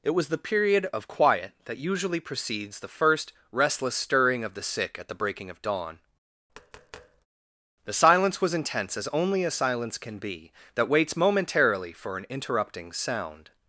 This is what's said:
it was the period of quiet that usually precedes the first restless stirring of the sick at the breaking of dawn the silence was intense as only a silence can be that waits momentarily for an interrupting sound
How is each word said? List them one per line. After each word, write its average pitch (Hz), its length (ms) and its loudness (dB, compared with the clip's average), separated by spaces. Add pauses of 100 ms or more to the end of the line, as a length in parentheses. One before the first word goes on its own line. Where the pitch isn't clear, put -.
it - 80 2
was 165 180 2
the 156 100 0
period 202 520 2
of 107 160 -6
quiet 104 440 4 (140)
that 117 120 -8
usually 175 420 -2
precedes 107 600 -6
the - 80 -10
first 156 460 2 (180)
restless 131 440 0
stirring 127 480 2
of 98 120 -6
the 98 80 -8
sick - 340 -4
at 87 100 -12
the 87 80 -8
breaking 95 360 -4
of 87 100 -16
dawn 87 380 -4 (1900)
the 107 80 -6
silence 180 480 6
was 170 140 0
intense 117 420 -4
as 104 120 -6
only 185 340 0
a 160 80 -2
silence 120 460 -2
can 107 200 -10
be 90 340 -8 (240)
that 117 140 2
waits 156 260 2
momentarily 151 760 2
for 95 240 -8
an 95 120 -8
interrupting 107 600 -4
sound 80 600 -6 (160)